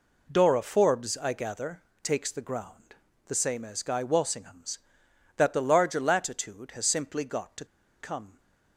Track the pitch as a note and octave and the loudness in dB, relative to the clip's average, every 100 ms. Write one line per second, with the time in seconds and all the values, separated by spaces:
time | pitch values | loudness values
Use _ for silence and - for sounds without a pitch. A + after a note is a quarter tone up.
0 | _ _ _ C#3+ F3+ B2+ - G#3 G3 B2 | _ _ _ 6 6 6 2 4 4 4
1 | A#2 C3 C#3 A#2+ A2+ G#2 C#3+ F3 _ _ | -2 -4 -4 -4 -6 -6 -10 -10 _ _
2 | - C#3+ - - A#2+ B2 G2+ - _ - | -4 -2 -2 -10 -8 -8 -8 -20 _ -20
3 | _ _ _ C3+ C#3 A#2+ A2 G#2 - B2 | _ _ _ -2 -2 -4 -8 -8 -4 -4
4 | B2+ D#3+ D3+ A#2+ G2+ F2+ - - _ _ | 2 2 2 -6 -10 -14 -12 -12 _ _
5 | _ _ _ - C#3+ D3 C3 D#3+ F3 D3+ | _ _ _ 2 2 2 4 4 4 0
6 | C3+ F3+ - B2 - G2 B2+ B2 - D#3+ | 0 0 -2 -10 -12 -12 -16 -4 -2 -2
7 | C#3 D3+ C3+ A#2+ - - C#3+ _ _ _ | -4 -6 -4 -6 -8 -18 -18 _ _ _
8 | - D3 G2+ _ _ _ _ | -10 -10 -10 _ _ _ _